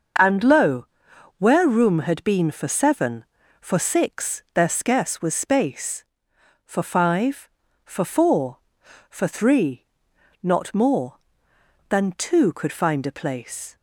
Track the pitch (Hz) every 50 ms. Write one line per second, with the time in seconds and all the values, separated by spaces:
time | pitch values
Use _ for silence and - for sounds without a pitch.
0 | _ _ _ - 190 190 196 196 226 254 294 311 233 156 131 123 - _ _ _
1 | _ _ - - - _ _ _ 185 214 277 339 370 294 220 226 240 214 175 160
2 | 135 165 170 - _ 214 202 185 170 156 - - - 143 - - - 294 294 -
3 | - 120 117 113 - _ _ _ _ _ _ _ _ - - 180 - - - 339
4 | 311 - _ - - - - - _ _ _ 180 170 160 - - - - 247 262
5 | - - - - - 160 - - - _ 277 277 208 139 - - - - - -
6 | _ _ _ _ _ _ _ _ _ _ _ _ _ _ - 185 170 - - 185
7 | 175 170 170 185 226 269 277 - - _ _ _ _ _ _ _ _ - - -
8 | 180 - - - 339 349 269 165 135 127 - _ _ _ _ _ _ - - -
9 | _ _ - - 196 165 - - 208 247 294 269 180 139 127 - _ _ _ _
10 | _ _ _ _ _ _ _ _ - 180 175 - - - - 196 233 269 269 175
11 | 127 123 - _ _ _ _ _ _ _ _ _ _ _ _ _ _ _ 208 196
12 | 196 190 175 - - - 349 349 277 175 - - - 147 - - 185 165 151 139
13 | 127 139 - - - 147 131 123 113 - - - - - - _